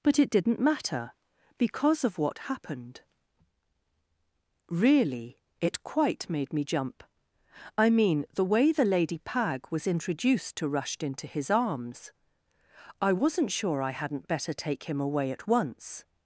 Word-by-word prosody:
But 290 0 +4
it 285 - +6
didn't 220 +2 +2
matter, 300 +4 0 0.5
because 290 +6 +2
of 215 -7 0
what 150 - -3
happened. 130 - -8 1.7
Really, 170 - +3 0.2
it 170 0 -1
quite 300 -8 0
made 145 -5 -3
me 150 -1 0
jump 140 -3 -4 0.7
I 220 +1 +6
mean 200 -11 +4
the 190 - +1
way 225 +10 +5
the 300 -5 +3
lady 175 -4 +1
Pag 195 - -2
was 160 +2 -4
introduced 180 - 0
to 155 - -2
rushed 145 +2 -3
into 140 -2 -5
his 145 -3 -5
arms. 150 - -1 0.9
I 195 0 +4
wasn't 300 - +1
sure 180 -9 0
I 135 0 -1
hadn't 140 +1 -6
better 160 -1 -2
take 145 -1 -5
him 155 -4 -4
away 140 -1 -1
at 130 - -10
once. 235 +2 -1
170 Hz, 145 wpm, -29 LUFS, 145-235 Hz, 1.7 s, it